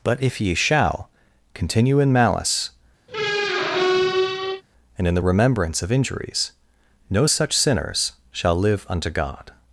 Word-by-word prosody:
But 120 +4 -1
if 130 -4 -2
ye 90 -5 -1
shall, - - +2 0.4
continue 115 - +1
in 140 -1 +4
malice, 120 -2 +2 2.3
and 90 -5 -1
in 85 - +1
the 90 - +1
remembrance 90 -2 +1
of 85 - -6
injuries, 125 -3 -1 0.6
no - - +2
such - - +3
sinners 60 - +2 0.2
shall 85 +3 0
live 105 +2 0
unto 85 -3 -4
God. - - -6
105 Hz, 125 wpm, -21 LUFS, 90-125 Hz, 2.3 s, in